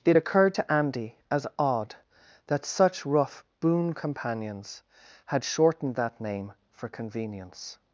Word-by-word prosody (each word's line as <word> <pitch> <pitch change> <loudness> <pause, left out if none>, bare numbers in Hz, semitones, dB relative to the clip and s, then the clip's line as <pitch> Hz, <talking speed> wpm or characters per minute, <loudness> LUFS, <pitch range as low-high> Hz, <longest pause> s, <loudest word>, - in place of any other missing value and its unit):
It 170 -1 +7
occurred 195 +4 +6
to - - -1
Andy 130 -7 0
as 145 0 0
odd 125 -7 0 0.5
that 145 -1 -1
such 185 -4 +3
rough 145 -1 +1 0.2
boon 170 +1 +2
companions 110 -10 -6 0.4
had - - -1
shortened 160 -5 +3
that 115 -2 -2
name 100 -2 -7 0.2
for 120 +1 -10
convenience. 105 -5 -9
130 Hz, 130 wpm, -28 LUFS, 110-160 Hz, 0.5 s, It